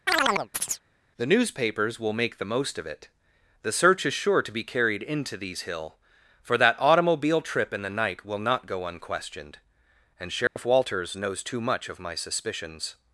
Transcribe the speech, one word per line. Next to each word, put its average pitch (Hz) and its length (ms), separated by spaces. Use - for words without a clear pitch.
The 120 100
newspapers 123 720
will 110 140
make 117 240
the - 80
most 123 320
of 80 100
it. - 220
The 107 100
search 185 320
is 143 80
sure 185 300
to - 80
be 110 120
carried 110 380
into 139 360
these 92 260
hill, 80 340
for 120 140
that 117 220
automobile 160 640
trip - 320
in 101 80
the 98 80
night 101 360
will 101 140
not 113 280
go 92 180
unquestioned, 82 760
and 90 120
Sheriff - 340
Walters 120 500
knows 98 280
too 123 180
much 117 280
of 85 100
my 87 160
suspicions. - 800